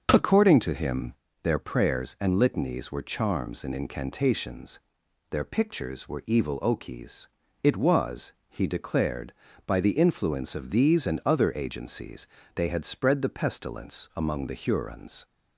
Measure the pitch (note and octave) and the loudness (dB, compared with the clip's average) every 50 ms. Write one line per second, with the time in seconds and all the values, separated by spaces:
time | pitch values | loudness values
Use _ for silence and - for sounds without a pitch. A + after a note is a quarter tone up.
0 | _ - - - - - F#3+ G3+ G#3 G3+ D#3+ B2 - - D2 - D2+ C2+ B1+ C2 | _ 6 6 6 6 6 6 8 8 8 8 8 6 2 -2 0 0 0 0 -2
1 | B1 B1 - _ _ _ _ _ - E2+ D#2 D2+ _ - - C3 G#2 D#2 C2+ B1+ | -4 -6 -10 _ _ _ _ _ 0 0 0 0 _ -2 0 2 2 2 2 -2
2 | C2 - - _ G2+ F#2+ F2+ G2 A#2+ B2+ - E2 C#2 B1+ B1 B1+ A#1+ - C#2+ C#2+ | -4 -8 -8 _ 0 2 4 4 4 2 2 -2 -4 -2 -4 -6 -8 -6 -6 -8
3 | C#2 - - - A2+ G#2 F#2 D2 B1 A1+ A#1+ - - C2+ B1+ C2+ C#2 - - D2 | -6 -6 -4 -2 0 0 0 -2 -2 -6 -8 -8 -6 -6 -4 -4 -4 -6 -6 -6
4 | C2+ C#2 - - C#3 C3+ A#2+ - - A#1+ A#1 A1 - - - - _ _ _ _ | -6 -6 -4 0 2 2 2 0 -4 -8 -10 -12 -14 -16 -16 -18 _ _ _ _
5 | _ _ _ _ _ _ - D2 D2 - - - A3 G#3+ - - - B1+ C2 C2 | _ _ _ _ _ _ -4 -4 -4 -2 -2 -2 -2 -2 -4 -8 -6 -6 -8 -10
6 | - - D2 C#2+ - - A2+ A#2 F2 D2 C#2+ C2 E2 A2+ B2 - - - B1 A#1+ | -8 -8 -8 -8 -2 0 2 2 2 0 -4 -2 0 -2 -2 -2 -6 -12 -12 -12
7 | A#1 - - - - _ _ _ _ _ _ _ - D3 - F2 A#2 E3+ F3 A2+ | -12 -14 -14 -16 -16 _ _ _ _ _ _ _ 0 2 2 4 2 4 4 4
8 | B1+ A#1+ B1 A#1+ - - _ _ _ _ _ - G2 D#2 F2+ E2+ - - - - | 2 0 -6 -10 -10 -14 _ _ _ _ _ -2 0 0 0 -4 -6 -2 0 0
9 | G2+ D2 A#1+ B1 A#1+ B1 - _ _ - - - _ - G2 F#2+ F2 G#2 - C3+ | 0 0 -2 -6 -10 -12 -16 _ _ -20 -20 -14 _ 0 0 4 4 4 4 6
10 | E3+ F3+ - - G#2 E2 D2 C2+ C2 - - D2+ C2 B1+ C2 A2+ C3+ D3+ E3+ E3 | 4 4 4 2 -2 0 0 -2 -4 -6 -8 -8 -6 0 2 2 4 4 4 2
11 | - F#2 D#2+ D2 - - D#3+ C#3 A2+ E2 - D2 C#2 B1 - - A#1+ - - - | 2 0 -2 0 0 0 2 4 2 2 2 -2 -6 -6 -6 -8 -10 -10 -10 -10
12 | A1+ A1 A1 G1+ - _ - - - _ _ - E2+ E2 E2 E2+ - - - _ | -10 -12 -14 -16 -16 _ -20 -20 -20 _ _ -2 -2 0 0 -2 -4 -4 -6 _
13 | - B2+ C#3 C#3+ C3 - - - F3 - - - - B1+ A1+ G#1+ A#1+ - - - | 2 2 2 2 0 -4 -2 -2 -4 -2 -2 -4 -8 -8 -10 -10 -12 -10 -12 -12
14 | - - _ E2+ D#2+ D#2 D2+ C#2+ C2+ B1 C2 - - B2 G#2+ D#2 A1+ A1 A1+ A1 | -12 -10 _ -2 -2 0 0 -2 -4 -6 -8 -6 -2 0 0 0 -2 -6 -10 -14
15 | G1+ - - - - _ _ _ _ _ _ | -14 -14 -14 -16 -16 _ _ _ _ _ _